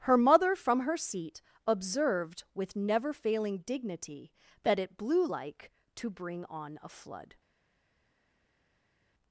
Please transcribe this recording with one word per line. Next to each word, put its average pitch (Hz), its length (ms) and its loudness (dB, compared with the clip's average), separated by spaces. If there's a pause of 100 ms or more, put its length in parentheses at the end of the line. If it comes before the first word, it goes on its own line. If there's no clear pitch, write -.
Her 254 160 6
mother 330 380 8
from 254 260 0
her 302 160 -2
seat - 440 -8 (260)
observed 190 760 0 (120)
with 190 200 -6
never 220 380 0
failing 214 460 -2
dignity 175 720 -8 (320)
that 202 160 2
it 190 180 -8
blew 320 300 0
like 147 480 -8 (240)
to 240 120 -6
bring 175 360 -8
on 151 360 -12
a 170 80 -16
flood. - 460 -16 (2000)